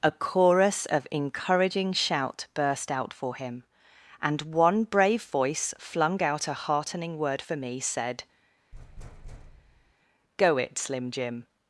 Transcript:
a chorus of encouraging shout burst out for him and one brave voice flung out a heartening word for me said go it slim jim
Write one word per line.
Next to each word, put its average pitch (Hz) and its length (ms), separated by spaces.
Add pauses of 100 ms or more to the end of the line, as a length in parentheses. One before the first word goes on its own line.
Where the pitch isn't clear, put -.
a 156 80
chorus 185 760
of 147 240
encouraging 185 800
shout - 600
burst 139 360
out 131 220
for 123 220
him 123 300 (540)
and 151 220
one 165 420
brave 208 400
voice 139 540
flung 170 460
out 151 240
a 151 60
heartening 160 680
word 139 240
for 165 160
me 131 240
said 123 420 (2250)
go 165 220
it - 180
slim 123 340
jim 120 360 (220)